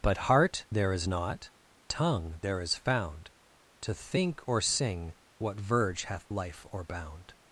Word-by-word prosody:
But - - +3
heart - - +5
there 100 -3 +2
is 90 -1 -1
not, 90 -2 -3 0.4
tongue 100 - 0
there 95 -2 -1
is 85 - +2
found, 95 -11 -1 0.5
To - - -3
think 180 -4 -1
or 115 -3 +2
sing 85 - +2 0.2
what 105 -2 -4
verge 105 -3 +2
hath - - -7
life 95 -4 -6
or 95 -3 -7
bound. 85 +1 -11
95 Hz, 150 wpm, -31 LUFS, 85-110 Hz, 0.5 s, heart